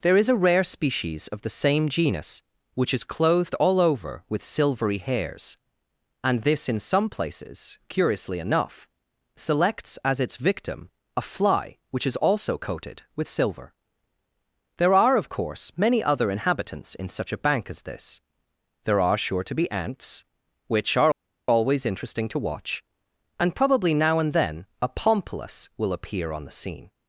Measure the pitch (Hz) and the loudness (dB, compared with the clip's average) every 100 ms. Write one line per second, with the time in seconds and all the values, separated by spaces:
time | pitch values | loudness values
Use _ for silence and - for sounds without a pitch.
0 | 175 190 214 247 180 175 185 - 143 - | 6 4 4 4 4 4 2 -2 -2 -2
1 | 82 78 - 104 107 - 143 147 151 165 | -4 -6 -6 -6 -4 0 2 2 2 2
2 | 160 85 - - _ _ _ - 123 127 | 2 0 -2 -4 _ _ _ -2 0 0
3 | - - 160 175 175 - 165 185 175 135 | -4 0 2 4 0 0 2 4 4 2
4 | 78 58 _ 107 - - 147 123 107 101 | -4 -12 _ -4 -2 2 2 2 0 0
5 | 110 120 80 - - - _ _ _ _ | -2 -2 -2 -6 -10 -10 _ _ _ _
6 | _ _ 131 120 123 156 - 110 - 190 | _ _ -2 2 2 0 0 -2 2 0
7 | 214 - 80 - - - - - _ - | 0 -4 -6 -6 -12 -10 -12 -14 _ 0
8 | 165 101 - 90 85 151 101 - - _ | 2 0 -2 -4 0 0 -2 -8 -20 _
9 | _ _ _ - - 147 180 - - - | _ _ _ -6 -2 2 0 0 -6 -2
10 | - 135 123 - 139 - - 65 - _ | -2 0 -2 0 -2 -2 -6 -10 -14 _
11 | _ - - - 202 123 - - _ 131 | _ -8 -8 0 2 2 -2 -16 _ -2
12 | 135 - 165 208 - 82 - 82 - - | -2 2 2 2 0 -4 -4 -6 -8 -14
13 | _ - 156 - 120 82 127 _ _ _ | _ -6 -4 0 0 -2 -16 _ _ _
14 | _ _ _ _ _ _ _ - 180 190 | _ _ _ _ _ _ _ 0 4 6
15 | 233 262 - - 80 73 - - 214 247 | 6 2 0 -4 -4 -6 -8 0 2 2
16 | - 135 110 101 - 95 - 76 - - | 2 2 2 2 -2 -2 -4 -8 -8 -8
17 | 92 - 101 - 143 139 104 85 - 62 | -6 -4 -4 -2 0 0 -4 -10 -10 -8
18 | - - _ _ _ _ _ _ - 101 | -6 -6 _ _ _ _ _ _ 0 4
19 | 90 104 - 92 95 127 175 101 85 135 | 4 2 0 -2 -2 -2 -2 -2 -4 -4
20 | - - - _ _ _ _ 110 - 123 | -6 -6 -8 _ _ _ _ 0 2 2
21 | 151 - _ _ - 117 113 143 117 95 | 2 2 _ _ 2 2 4 2 0 -4
22 | - - 110 151 98 80 - - _ _ | -4 -4 -4 -4 -4 -6 -8 -10 _ _
23 | _ _ _ - 175 - 269 254 180 151 | _ _ _ -2 -2 2 2 4 4 2
24 | 156 160 156 160 95 78 - _ 127 - | 4 2 2 2 0 -4 -14 _ -4 0
25 | 220 220 - 76 - - - - 104 90 | 2 2 0 -8 -6 -6 -6 -4 -2 -2
26 | - 95 82 76 71 - 101 80 - _ | -4 -4 -4 -6 -6 -6 -6 -10 -14 _